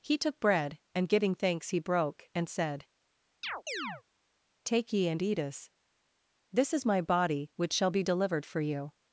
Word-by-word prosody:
He 300 Hz, 0 st, +2 dB
took 300 Hz, -2 st, -1 dB
bread, 165 Hz, -8 st, +3 dB
and 180 Hz, 0 st, 0 dB
giving 210 Hz, -3 st, +4 dB
thanks, 180 Hz, -2 st, 0 dB
He 180 Hz, -4 st, +1 dB
broke, 170 Hz, -3 st, -1 dB
and 170 Hz, -2 st, -1 dB
said:" 150 Hz, -5 st, -3 dB, 1.8 s
Take 230 Hz, -1 st, +1 dB
ye 195 Hz, -4 st, +3 dB
and 165 Hz, 0 st, -2 dB
eat; 210 Hz, +2 st, +1 dB
us 140 Hz, -3 st, -5 dB, 0.8 s
this 260 Hz, +4 st, +3 dB
is 295 Hz, -5 st, 0 dB
My 200 Hz, -4 st, +4 dB
body 165 Hz, -4 st, +1 dB
which 175 Hz, -2 st, -1 dB
shall 190 Hz, -3 st, +4 dB
be 195 Hz, +1 st, +2 dB
delivered 180 Hz, -4 st, +1 dB
for 160 Hz, -, -3 dB
you. 150 Hz, -1 st, -3 dB
180 Hz, 165 wpm, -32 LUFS, 160-205 Hz, 1.8 s, giving